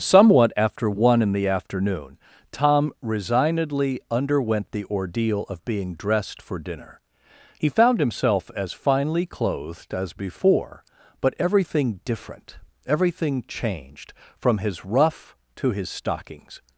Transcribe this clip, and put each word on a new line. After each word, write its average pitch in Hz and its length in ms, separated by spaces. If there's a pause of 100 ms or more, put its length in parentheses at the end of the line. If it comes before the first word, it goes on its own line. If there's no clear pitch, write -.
Somewhat 180 560
after 110 320
one 117 320
in 104 100
the 98 160
afternoon, 95 680 (340)
Tom 147 400 (120)
resignedly 139 1040
underwent 120 640
the 104 140
ordeal 104 580
of - 220
being 95 320
dressed 101 440
for - 160
dinner. 80 440 (580)
He 151 100
found 233 300
himself 117 560
as 98 160
finely 147 540
clothed 82 680
as 92 200
before, - 720 (340)
but 135 180
everything 156 680
different, - 540 (280)
everything 151 640
changed, 76 640 (260)
from 113 200
his 98 260
ruff 127 500 (220)
to 127 160
his 98 160
stockings. - 720 (160)